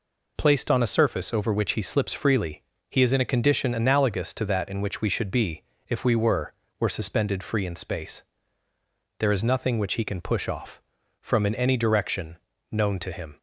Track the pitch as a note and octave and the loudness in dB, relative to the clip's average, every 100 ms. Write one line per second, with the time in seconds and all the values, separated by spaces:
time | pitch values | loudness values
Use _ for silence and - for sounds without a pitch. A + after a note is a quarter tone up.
0 | _ _ _ - D3+ C#3+ - B2+ A#2+ - | _ _ _ 0 2 2 2 2 2 4
1 | D3 F#2+ - A2 G#2 G#2 G#2 - F#2+ C#3+ | 2 2 -2 0 0 0 0 0 0 0
2 | - - C#3+ C3 E2 D2+ _ _ _ C3 | 0 0 2 2 0 -8 _ _ _ 2
3 | B2+ C3 B2+ B2 A#2 C#3 C3 A#2+ A#2+ C#3+ | 4 2 2 2 2 2 0 0 2 4
4 | C3+ G2 E2+ - G2 F#2 F2+ G2 G2+ - | 2 0 -4 -4 -2 -2 -2 -4 -4 -2
5 | G#2 - G2 B2 G2 D2+ _ _ _ A#2+ | -2 -2 -2 0 0 -4 _ _ _ -2
6 | B2+ A2+ A2+ F2+ D2+ _ _ _ A2+ - | 0 2 2 0 -2 _ _ _ -2 0
7 | G#2 - G#2+ F#2+ - G#2+ F#2 F2 - F2 | -2 -2 -2 -2 -2 -2 -2 -4 -4 -6
8 | D#2+ - _ _ _ _ _ _ _ _ | -6 -10 _ _ _ _ _ _ _ _
9 | _ _ G#2+ G2+ A2+ C3 B2+ A#2 G2+ - | _ _ 0 2 2 0 0 0 0 -2
10 | A2 F#2 - A2 - D#2 - - _ _ | -2 -4 -2 -2 -2 -6 -8 -18 _ _
11 | _ _ - A2+ G#2 A2 B2+ C3 A2+ G#2+ | _ _ 0 2 2 0 0 2 2 2
12 | - - E2 E2 _ _ _ G#2+ G#2 G2 | 0 -6 -6 -12 _ _ _ -2 0 0
13 | F#2+ E2+ D#2 C#2+ | -4 -8 -10 -12